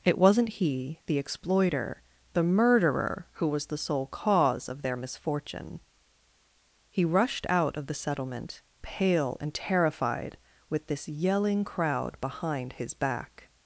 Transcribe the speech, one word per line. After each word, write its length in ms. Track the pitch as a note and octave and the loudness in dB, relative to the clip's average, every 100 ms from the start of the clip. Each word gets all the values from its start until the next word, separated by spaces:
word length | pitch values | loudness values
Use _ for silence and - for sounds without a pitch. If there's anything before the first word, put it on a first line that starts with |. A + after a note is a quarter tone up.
It 140 | F#3 - | 2 6
wasn't 320 | F#3 G#3 A#3 | 6 6 0
he, 500 | - E3 C3 C3 - | 0 0 0 -6 -10
the 120 | - C#3+ | -2 -2
exploiter, 840 | - - E3 F#3+ F#3 C#3+ G#2 - _ _ _ | -2 -8 0 2 4 0 -4 -8 _ _ _
the 100 | F3 | 0
murderer, 840 | E3+ F#3+ A#3+ A#3+ E3 C3 - - - | 2 4 6 6 4 2 -2 -4 -10
who 140 | - D#3+ | -2 -2
was 200 | D3 - | 0 -4
the 100 | D3 | -6
sole 300 | - C#3+ C3+ | -2 -2 -4
cause 600 | - G#3+ G3 C#3+ - - | -4 2 4 4 2 -6
of 140 | C3+ | -6
their 140 | C#3+ | -4
misfortune. 840 | B2+ B2+ - - D3 - - - - _ _ _ _ _ _ _ _ _ _ _ | -4 -6 -6 -4 -4 -4 -10 -10 -12 _ _ _ _ _ _ _ _ _ _ _
He 160 | - | 0
rushed 400 | E3+ F3+ B3+ - - | 2 2 2 -2 -2
out 280 | F3+ D3+ D3 | 0 0 -2
of 100 | C#3 | -6
the 60 | |
settlement, 680 | D3 - C#3+ C3 A#2+ - - _ _ | -6 -4 -4 -6 -8 -10 -14 _ _
pale 560 | - - F#3+ E3+ C3+ - | -14 -2 2 2 0 -4
and 140 | D3+ | -8
terrified, 840 | - - F#3 D#3+ - A#2+ A#2 - - _ _ _ | -8 0 2 2 2 -2 -2 -8 -12 _ _ _
with 180 | D#3 - | -4 -2
this 200 | C#3+ - | -6 -6
yelling 560 | D3+ F3+ G3 G#3 G3+ | -2 0 2 2 0
crowd 540 | G3+ - D#3+ B2+ B2 - | -2 -2 0 0 -4 -6
behind 540 | C3+ - E3 C#3 B2+ | -8 -4 -4 -2 -6
his 200 | - A#2 | -6 -8
back. 560 | - C3+ B2 - - - _ | -2 -2 -2 -8 -16 -20 _